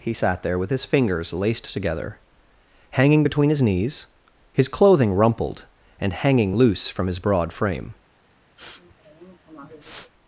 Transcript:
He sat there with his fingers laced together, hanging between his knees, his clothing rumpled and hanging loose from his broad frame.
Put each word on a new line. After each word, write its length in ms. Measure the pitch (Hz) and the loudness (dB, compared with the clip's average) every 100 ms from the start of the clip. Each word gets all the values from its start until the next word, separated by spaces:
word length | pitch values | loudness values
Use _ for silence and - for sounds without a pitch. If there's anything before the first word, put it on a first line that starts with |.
He 140 | - | -6
sat 300 | 113 104 90 | -2 -2 -2
there 140 | 87 90 | -2 -4
with 120 | 92 | -2
his 160 | 131 - | -4 0
fingers 480 | 143 117 85 85 | 0 2 -2 -4
laced 400 | 85 101 117 - | -4 -2 -4 -8
together, 460 | - 95 80 - - _ _ _ _ _ _ _ | -6 -4 -6 -8 -14 _ _ _ _ _ _ _
hanging 340 | - 147 151 | 2 4 4
between 260 | 147 - 147 | 2 2 0
his 140 | 151 | 2
knees, 420 | 120 90 117 - - _ _ _ _ | 2 2 -2 -6 -12 _ _ _ _
his 160 | - 131 | -2 -2
clothing 440 | - 202 170 110 | 4 6 6 4
rumpled 540 | 95 113 113 73 - - _ _ _ | 4 2 2 -6 -8 -18 _ _ _
and 140 | 101 | -6
hanging 420 | - 139 131 98 | -2 0 2 2
loose 340 | 104 123 92 - | 2 2 2 -6
from 180 | - 92 | -4 -4
his 120 | 90 | -2
broad 320 | 107 95 82 | 0 0 -2
frame. 440 | - 104 73 - - _ _ _ _ _ _ - - 175 _ 156 156 180 180 160 151 139 156 - - - _ | -4 -4 -4 -10 -18 _ _ _ _ _ _ -20 -20 _ _ -20 _ -20 -20 _ -20 -20 -20 -18 -18 -20 _